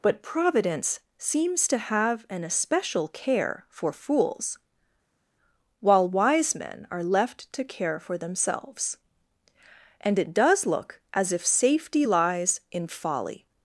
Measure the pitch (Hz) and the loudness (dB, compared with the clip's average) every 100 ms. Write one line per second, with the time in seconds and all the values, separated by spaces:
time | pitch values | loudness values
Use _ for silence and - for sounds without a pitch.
0 | 208 - - 320 349 277 190 160 - - | 0 -2 -6 0 2 2 0 -4 -4 -6
1 | _ _ - 302 339 359 - 240 - 214 | _ _ -4 -2 0 0 0 0 0 0
2 | 220 233 - 185 165 - - 339 - 185 | 0 -2 -6 -8 -4 -4 0 0 0 -2
3 | 156 - - 247 - - _ - 160 - | -4 -4 0 0 0 -6 _ -6 -6 -4
4 | - 294 165 - - - _ _ _ _ | 0 2 2 -2 -8 -10 _ _ _ _
5 | _ _ _ _ _ _ _ _ 202 196 | _ _ _ _ _ _ _ _ 6 6
6 | 180 190 226 311 311 - - - - 180 | 6 2 2 2 0 -4 -8 -12 -10 -6
7 | 175 190 240 - - - 262 - 175 156 | 2 2 2 -4 -12 -8 -8 -4 -4 -4
8 | - 175 170 185 - - - - - - | -6 -8 -6 -4 -2 -2 -8 -8 -8 -8
9 | _ _ _ _ _ _ - - - _ | _ _ _ _ _ _ -20 -20 -20 _
10 | 208 196 160 175 277 381 208 156 - - | 0 0 2 4 4 4 2 -2 -4 -20
11 | _ 196 190 202 - - 254 302 - 302 | _ -2 0 -2 0 2 4 2 0 0
12 | 277 175 170 180 180 - _ 180 170 - | 4 4 2 0 -2 -4 _ -6 -6 -6
13 | 160 139 87 - _ _ | -4 -2 -4 -10 _ _